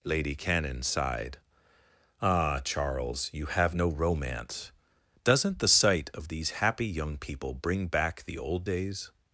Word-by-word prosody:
Lady 75 -2 -1
Cannon 80 -5 -1
sighed. 65 0 -2 0.8
'Ah, 85 -6 +2
Charles, 65 0 -2
you 75 -1 -7
have 85 +1 +2
no 85 0 +2
romance. 75 -6 -3 0.5
Doesn't 160 +10 +4
the 110 - 0
sight 95 -4 +7
of 80 - -11
these 80 0 -3
happy 115 +2 +2
young 80 -6 -5
people 65 -1 -8
bring 85 +8 -2
back 80 0 -1
the - - -9
old 90 0 -4
days?' 95 0 -4
80 Hz, 140 wpm, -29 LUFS, 70-90 Hz, 0.8 s, sight